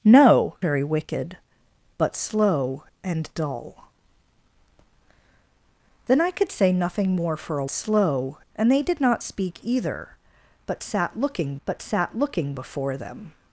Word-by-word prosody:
'No, 245 Hz, +2 st, +9 dB
very 145 Hz, -6 st, +1 dB
wicked, 155 Hz, +4 st, -3 dB, 0.6 s
but -, -, 0 dB
slow 150 Hz, -, 0 dB, 0.2 s
and 165 Hz, -4 st, -4 dB
dull.' 150 Hz, -4 st, -7 dB, 2.2 s
Then 260 Hz, +5 st, +5 dB
I 345 Hz, -, +3 dB
could 395 Hz, +2 st, -1 dB
say 190 Hz, -2 st, +3 dB
nothing 185 Hz, +1 st, 0 dB
more 170 Hz, -2 st, -1 dB
for 155 Hz, 0 st, -6 dB
a 140 Hz, -, -2 dB
slow, 150 Hz, -10 st, 0 dB, 0.2 s
and 225 Hz, +4 st, +4 dB
they 275 Hz, +1 st, +4 dB
did 345 Hz, +1 st, -2 dB
not 245 Hz, -4 st, +3 dB
speak 185 Hz, -3 st, -5 dB
either, 250 Hz, +2 st, -3 dB, 0.5 s
but -, -, -5 dB
sat -, -, -2 dB
looking 170 Hz, -, -2 dB
but -, -, -4 dB
sat 205 Hz, +1 st, -2 dB
looking 170 Hz, -, -2 dB
before 135 Hz, 0 st, -5 dB
them. 160 Hz, -, -13 dB
185 Hz, 135 wpm, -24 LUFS, 150-230 Hz, 2.2 s, No